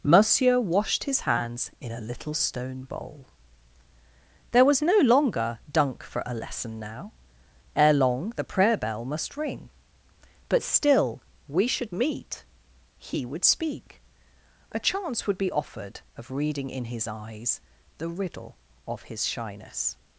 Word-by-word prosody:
Monsieur 220 - +7
washed 205 -2 +1
his 275 -1 +1
hands 120 +1 -1
in 120 - -8
a 115 +1 -7
little 120 +7 -7
stone 130 -2 -2
bowl. 140 -3 -10 1.2
There 250 +2 +8
was 285 0 +5
no 350 +7 +4
longer 235 - +3
dunk 145 -4 +1
for - - -6
a 125 - -5
lesson 110 0 -6
now; 110 +1 -10 0.6
ere 150 0 +7
long 135 - +2
the - - -2
prayer 210 +3 +3
bell 110 +1 -4
must 150 - -4
ring; 305 +1 -5 0.8
but - - +2
still 275 - +4 0.3
we 190 - +2
should 245 -5 -2
meet; 245 - -3 0.5
he 130 - -5
would 150 +8 -8
speak; 320 -2 +2 0.7
a - - -3
chance 345 - -1
would 200 -2 +1
be 190 -2 -1
offered 105 -9 -5 0.2
of 115 +2 -13
reading 140 -1 -2
in 130 -2 -6
his 115 -1 -3
eyes 110 +1 -3 0.4
the 165 - -5
riddle 180 +1 -7 0.3
of - - -6
his - - -4
shyness. - - -4
150 Hz, 145 wpm, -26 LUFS, -, 1.2 s, There